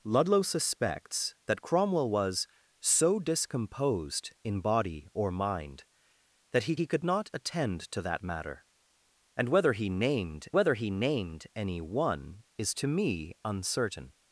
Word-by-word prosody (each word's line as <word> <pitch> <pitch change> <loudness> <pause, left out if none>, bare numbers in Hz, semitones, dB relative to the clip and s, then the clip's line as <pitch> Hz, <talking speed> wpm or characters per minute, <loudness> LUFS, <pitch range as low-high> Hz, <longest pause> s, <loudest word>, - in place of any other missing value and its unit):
Ludlow 160 - +5
suspects 170 -4 0
that - - 0
Cromwell 170 - +2
was 100 -3 +1 0.3
"so 175 +7 +6
discomposed 135 - -1
in 105 -3 -3
body 95 -8 0
or 100 -3 -1
mind, 90 -7 -4 0.6
that 125 - +3
he 165 - 0
he 170 +1 -1
could 165 +1 -1
not 190 +4 +1
attend 130 - -2
to - - -3
that - - -3
matter; - - -7 0.7
and 125 -1 +1
whether 190 +4 +6
he 110 -4 -2
named 95 - -1
whether 200 +5 +5
he 115 -4 -2
named 95 - -2
any 95 -5 -4
one 80 - -3
is 105 -3 +1
to 140 - -2
me 140 - -1
uncertain." 95 -10 -2
110 Hz, 140 wpm, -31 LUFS, -, 0.7 s, so